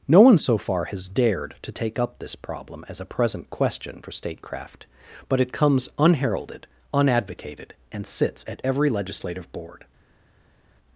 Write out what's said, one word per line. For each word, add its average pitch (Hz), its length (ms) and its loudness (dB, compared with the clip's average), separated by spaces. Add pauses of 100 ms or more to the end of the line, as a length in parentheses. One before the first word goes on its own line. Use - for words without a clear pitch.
No 170 140 10
one 233 180 10
so 117 180 2
far 90 280 -4
has 92 240 -4
dared 95 520 -2
to - 100 -10
take 113 280 -6
up 120 200 -4
this - 160 -4
problem 80 520 -12
as - 120 -6
a 92 60 -8
present - 440 0
question - 520 -4
for - 100 -12
statecraft, - 760 -8 (420)
but 131 100 2
it 127 140 -2
comes 143 360 4 (100)
unheralded, 131 680 0 (280)
unadvocated, 117 800 -2 (180)
and 104 160 -6
sits - 400 0
at - 160 -10
every 135 280 0
legislative 92 600 -4
board. 85 340 -14 (1080)